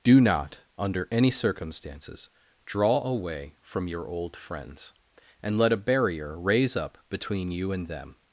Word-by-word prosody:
Do 125 +2 +11
not, 90 - +3 0.2
under 95 -2 -2
any 120 +3 +5
circumstances, 80 -10 -3 0.4
draw 105 +1 +3
away 85 - -5
from 90 - -5
your 85 0 -7
old 85 -1 -7
friends, - - -11 0.5
and 105 +1 -1
let 115 0 +5
a - - +3
barrier 85 - 0
raise 115 +8 +3
up - - -5
between 95 -3 -4
you 95 +2 -3
and 90 -3 -5
them. 80 -2 -11
95 Hz, 150 wpm, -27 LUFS, 85-115 Hz, 0.5 s, Do